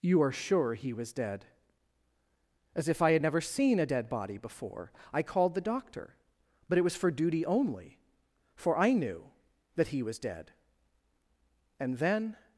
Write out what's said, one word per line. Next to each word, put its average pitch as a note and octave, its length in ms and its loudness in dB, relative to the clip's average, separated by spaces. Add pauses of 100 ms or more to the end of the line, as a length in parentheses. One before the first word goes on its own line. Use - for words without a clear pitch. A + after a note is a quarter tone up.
"You F3+ 200 4
are C#3 100 4
sure C#3 420 0
he A#2+ 200 -6
was A2+ 200 -6
dead?" G2+ 320 -4 (1300)
"As D3+ 120 -2
if D#3+ 140 0
I D#3+ 100 6
had D#3 120 4
never D#3 200 2
seen C4 380 2
a D#3 80 2
dead B2 240 -2
body G2+ 300 -6
before! G2 540 -12 (200)
I D3+ 100 0
called F3+ 320 2
the F#3+ 60 0
doctor, - 560 -6 (520)
but F3+ 100 4
it F3+ 40 4
was F3 140 0
for F3+ 140 2
duty D#3+ 360 0
only, D#3+ 520 -2 (560)
for - 220 0
I G#3+ 160 4
knew B2 380 -2 (440)
that E3 140 0
he C3+ 140 -2
was A2 160 -4
dead." E2 340 -10 (1300)
"And B2+ 200 -4
then?" G#3+ 380 -2 (220)